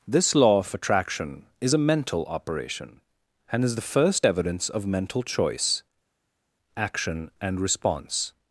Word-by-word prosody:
This 165 +4 +4
law 120 -9 +8
of 100 - -3
attraction 70 0 -2 0.2
is 130 +5 +3
a - - +6
mental 150 - +1
operation, - - -7 0.5
and 120 +2 +1
is 120 -2 -1
the 115 - -6
first 175 +7 +4
evidence 90 -1 +2
of 105 -2 -5
mental 95 +6 -2
choice, - - 0 0.9
action 80 -1 -4
and 95 -2 -3
response. 95 0 -1
100 Hz, 135 wpm, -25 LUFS, 90-140 Hz, 0.9 s, law